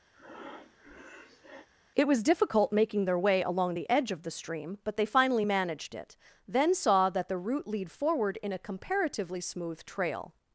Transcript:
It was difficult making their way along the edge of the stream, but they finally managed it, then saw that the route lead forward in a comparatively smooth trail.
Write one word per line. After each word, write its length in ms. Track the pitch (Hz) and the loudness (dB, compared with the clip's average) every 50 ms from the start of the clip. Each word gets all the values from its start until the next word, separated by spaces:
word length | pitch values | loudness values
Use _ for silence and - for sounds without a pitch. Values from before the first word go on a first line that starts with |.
| _ _ _ _ - - - - - - - - - - _ _ _ - - - - - - - - - - _ _ - - - - _ _ _ _ _ _ | _ _ _ _ -20 -20 -18 -16 -16 -16 -16 -16 -20 -20 _ _ _ -20 -20 -20 -20 -20 -20 -20 -20 -20 -20 _ _ -20 -20 -20 -20 _ _ _ _ _ _
It 120 | - 285 277 | 2 4 4
was 160 | 285 226 202 | 4 4 4
difficult 480 | 262 349 - - - - 220 208 - | 4 4 4 2 2 4 2 2 4
making 320 | 208 208 220 - - 208 196 | 2 2 2 2 2 -2 0
their 140 | 180 180 175 | 2 0 2
way 240 | 180 202 190 190 | 4 4 4 4
along 340 | - - 175 185 180 180 175 | 2 0 0 0 0 0 -2
the 140 | 170 160 - | -4 0 2
edge 220 | 240 294 269 208 | 0 0 2 -2
of 100 | 190 156 | -6 -8
the 80 | 170 170 | -8 -10
stream, 480 | - - - - 165 156 143 160 202 - | -10 -10 -10 -8 -8 -8 -6 -8 -10 -8
but 140 | _ 214 208 | _ -6 -2
they 80 | - 208 | -2 -2
finally 400 | 202 - 262 262 262 254 226 | 2 4 2 4 4 2 2
managed 520 | 208 208 202 196 185 175 160 143 - - - | 2 2 2 0 0 -2 -4 -6 -8 -12 -12
it, 220 | 98 - _ - _ _ - _ _ _ | -12 -12 _ -20 _ _ -20 _ _ _
then 260 | - 175 254 294 339 | -2 0 2 2 2
saw 380 | 370 - - 254 196 190 185 190 | 2 2 4 4 6 6 6 4
that 180 | 175 190 175 - | 2 -2 -2 -2
the 80 | 190 | -4
route 300 | 180 175 208 262 294 - | -4 -2 -2 -2 -2 -2
lead 240 | - 214 208 190 170 | -4 -4 -4 -4 -8
forward 480 | - - 285 302 330 277 214 196 185 - | -6 -2 -2 0 0 0 0 -2 -2 -4
in 100 | - 208 | -6 -6
a 60 | 185 185 | -6 -6
comparatively 840 | - - 196 185 - - 370 403 370 302 - - 190 165 185 180 | -6 -8 -10 -10 -6 -2 0 0 0 -2 -2 -6 -6 -4 -6 -8
smooth 420 | 180 - - 180 170 165 165 - | -8 -8 -6 -6 -6 -6 -6 -8
trail. 500 | - - - - 185 165 127 92 - - _ _ _ _ | -12 -10 -4 -2 -2 -2 -2 -4 -8 -12 _ _ _ _